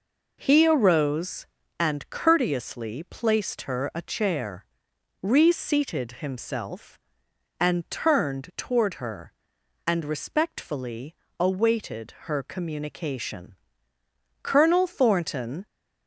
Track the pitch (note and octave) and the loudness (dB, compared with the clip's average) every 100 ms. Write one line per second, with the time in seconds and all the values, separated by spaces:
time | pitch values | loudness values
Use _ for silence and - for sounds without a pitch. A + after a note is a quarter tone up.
0 | _ _ _ _ - D4 D#4+ D#4 G3+ D#3+ | _ _ _ _ 4 6 6 6 6 6
1 | D3 D3+ F3+ - - _ _ _ E3 D3 | 2 0 -4 -10 -16 _ _ _ -2 -2
2 | - - - E4 G#3+ C3+ - - A2+ A#2 | -8 0 2 4 2 -2 -4 -8 -6 -6
3 | - - A3+ A3 - - - B2+ C#3 E3+ | -10 -4 0 0 -2 -10 -6 -4 -2 -6
4 | - - G#3 D#3+ G#2+ F#2 _ _ _ _ | -8 -2 0 0 -4 -8 _ _ _ _
5 | _ _ F#3+ C4+ D#4+ E4+ - D4 C#4+ D3+ | _ _ 2 6 6 4 0 0 0 -4
6 | A#2+ - C#3+ B2+ - B2+ G2+ F#3 - _ | -6 -6 -6 -6 -6 -6 -4 -8 -12 _
7 | _ _ _ _ _ _ F3+ F3 - - | _ _ _ _ _ _ 0 0 -4 -2
8 | E4 C#4 D3+ C3+ - - - B3 G#3 - | 2 2 2 -4 -8 -12 -2 0 0 -2
9 | A#2+ F#2+ G2+ _ _ _ _ _ - E3+ | -6 -6 -12 _ _ _ _ _ -2 -2
10 | D3 D3+ - - E4 - - C#3 B2 A#2 | -2 -6 -2 -2 -2 -6 -8 -6 -4 -8
11 | C#3 _ _ _ F#3 F#3 A3+ A#3 - A2+ | -10 _ _ _ 0 2 2 2 -4 -10
12 | A2+ - - D3 - - E3+ D3+ D3 - | -10 -14 -4 -4 -4 -6 -4 -4 -6 -6
13 | D#3 C3 - F#2+ F2+ - _ _ _ _ | -6 -4 -6 -10 -12 -20 _ _ _ _
14 | _ _ _ _ - C#4 D#4+ F4 F#4 - | _ _ _ _ 0 4 4 4 0 2
15 | B3 F#3 E3+ C3+ A#2 D3+ G3+ _ _ _ | 2 2 0 -6 -4 -6 -10 _ _ _